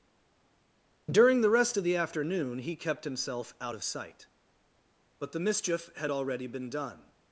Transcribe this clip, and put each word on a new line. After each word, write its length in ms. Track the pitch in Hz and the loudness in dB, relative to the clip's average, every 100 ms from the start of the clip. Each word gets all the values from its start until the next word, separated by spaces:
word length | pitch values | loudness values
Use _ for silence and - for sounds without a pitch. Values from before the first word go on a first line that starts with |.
| _ _ _ _ _ _ _ _ _ _ - | _ _ _ _ _ _ _ _ _ _ 2
During 320 | 151 247 254 | 8 8 8
the 80 | 214 | 4
rest 260 | 233 233 202 | 4 2 0
of 80 | |
the 120 | 175 175 | 0 0
afternoon 640 | 160 160 147 185 131 123 | 0 -2 -2 -2 -2 -4
he 160 | 131 156 | -6 -6
kept 280 | 170 147 | -4 -4
himself 500 | 151 127 - 123 117 - | -4 -6 -6 -6 -8 -8
out 160 | 123 | -8
of 120 | 110 | -6
sight; 440 | - 139 90 - - _ _ _ _ _ _ _ _ _ | -8 -8 -12 -16 -20 _ _ _ _ _ _ _ _ _
but 140 | 139 | -8
the 80 | 165 | -2
mischief 500 | 190 208 - 170 - - | -2 -2 -2 -4 -6 -6
had 140 | 151 | -4
already 380 | 139 135 123 127 | -2 -2 -4 -6
been 220 | 127 127 | -8 -6
done. 420 | 143 135 85 - _ _ | -6 -8 -12 -20 _ _